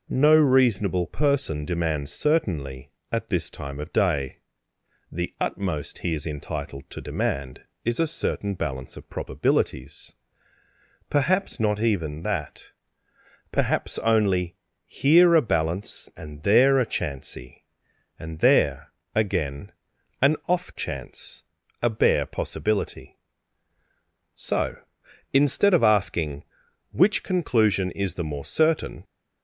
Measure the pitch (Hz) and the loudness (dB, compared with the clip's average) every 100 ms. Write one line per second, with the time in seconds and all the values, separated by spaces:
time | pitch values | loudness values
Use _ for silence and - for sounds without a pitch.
0 | _ 127 147 156 143 131 127 - 101 90 | _ 2 4 6 6 6 4 2 0 0
1 | 87 - 147 139 - 76 76 85 82 76 | -2 2 2 2 0 -2 -2 0 0 0
2 | 71 - 147 160 - 78 69 65 - _ | -4 -2 2 2 0 -4 -4 -10 -12 _
3 | _ 117 - 90 - - 73 69 73 110 | _ -6 0 -2 -2 -8 -6 -6 -2 0
4 | 95 73 67 - _ _ _ _ _ _ | 2 0 -4 -10 _ _ _ _ _ _
5 | _ 85 87 _ 180 - 95 78 69 - | _ -6 -6 _ -6 -2 -2 -2 -6 -6
6 | 87 78 78 73 - 78 71 69 - - | -4 -2 -4 -6 -4 -6 -4 -10 -10 -10
7 | 71 78 117 71 67 64 _ _ 117 117 | -8 -2 -2 -2 -8 -14 _ _ -4 -2
8 | 160 - 92 78 104 92 76 65 65 78 | -2 0 -2 -2 -4 -2 -4 -4 -8 -12
9 | - - 73 67 127 147 90 69 65 - | -8 -8 -8 -2 0 2 0 -6 -12 -14
10 | - _ _ _ _ _ _ _ _ _ | -14 _ _ _ _ _ _ _ _ _
11 | _ 143 139 190 - - 110 104 113 98 | _ -2 0 -2 -2 -2 -2 2 0 0
12 | 78 76 95 90 73 - - _ _ _ | -2 -4 -2 -4 -4 -16 -20 _ _ _
13 | _ _ _ _ _ - 107 147 - - | _ _ _ _ _ -2 0 -2 -4 -4
14 | 113 113 101 92 90 _ _ _ _ - | 2 2 2 0 -2 _ _ _ _ -2
15 | 135 165 175 170 117 85 80 92 - - | 4 6 6 4 2 0 2 -2 -4 -8
16 | - - 80 73 95 113 135 135 120 - | -10 -12 -10 -4 2 4 4 2 0 -2
17 | 78 69 - 65 64 - _ _ _ _ | -4 -4 -8 -10 -12 -18 _ _ _ _
18 | _ _ 80 80 127 139 73 69 - _ | _ _ -8 2 4 4 2 -4 -16 _
19 | _ 113 104 92 71 69 98 _ _ _ | _ -2 0 -2 -2 -6 -12 _ _ _
20 | _ _ 139 156 - 175 - - - 69 | _ _ 0 0 -2 -2 -2 -10 -6 -6
21 | 55 - - - _ _ _ _ 120 110 | -8 -10 -10 -12 _ _ _ _ -4 2
22 | 123 76 71 - 85 82 76 104 85 - | 2 2 0 -4 -4 -2 0 0 -2 -8
23 | 67 _ _ _ _ _ _ _ _ _ | -16 _ _ _ _ _ _ _ _ _
24 | _ _ _ - - 190 71 - _ _ | _ _ _ -8 -2 0 -2 -6 _ _
25 | _ - _ 139 143 - 202 175 110 104 | _ -20 _ 2 2 4 2 4 4 4
26 | - 87 76 71 - _ _ _ _ 101 | 2 -2 -4 -6 -12 _ _ _ _ 2
27 | 208 - - 180 - 117 110 98 92 - | 2 2 -2 -2 0 2 4 2 -4 -2
28 | 98 - 80 73 71 - 160 156 62 57 | -4 -2 -4 -4 -4 2 2 2 -6 -10
29 | - _ _ _ | -16 _ _ _